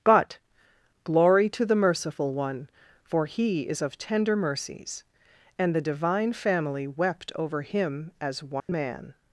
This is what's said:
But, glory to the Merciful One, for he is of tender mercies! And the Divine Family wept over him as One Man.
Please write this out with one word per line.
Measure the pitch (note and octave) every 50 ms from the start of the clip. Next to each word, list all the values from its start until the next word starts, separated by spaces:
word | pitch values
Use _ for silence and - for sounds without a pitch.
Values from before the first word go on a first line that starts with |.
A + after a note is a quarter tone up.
| _
But, | A3 A3 G3 - _ - - _ _ _ _ _ _ _ _ _ _ _ _ _
glory | - D#3+ D#3+ E3+ F3+ F#3+ G3 G#3 G#3+
to | - - A#3+
the | G3+ A3
Merciful | G#3 G3+ F#3 E3 - - E3 - - D3 C#3 C3+
One, | C#3 C#3 C3+ C3+ B2 C#3+ - _ _ _ _ _ _ _
for | _ - E3 D#3
he | D3 - - A#3 A3+ F#3+ D#3 C3 -
is | D#3 - D#3
of | C#3 - _
tender | - - G#3+ G#3+ G#3+ G#3+ G#3+
mercies! | G#3 F#3+ D3+ C#3 C#3 - - - - - - - - _ _ _ _ _ _ _ _ _ _ _ -
And | F#3 F3 E3
the | D#3+ C#3+
Divine | D#3 D3 D3 E3 E3+ F#3 G#3 A3 A#3 A3+
Family | - - G#3+ F#3 F3 D#3 D3 C#3 C#3 C#3
wept | C#3 C3+ D3 F3 F#3 E3 _ - - -
over | - D#3+ D3+ D#3 D3
him | C#3+ - - G3+ F#3+ D#3 C#3 C#3+ D#3+ E3 _ _
as | D3+ C#3 C3 -
One | D#3 C3+ C#3 C3+ _ -
Man. | F3 D#3+ C#3+ B2+ A#2 C2 - - - _ _ _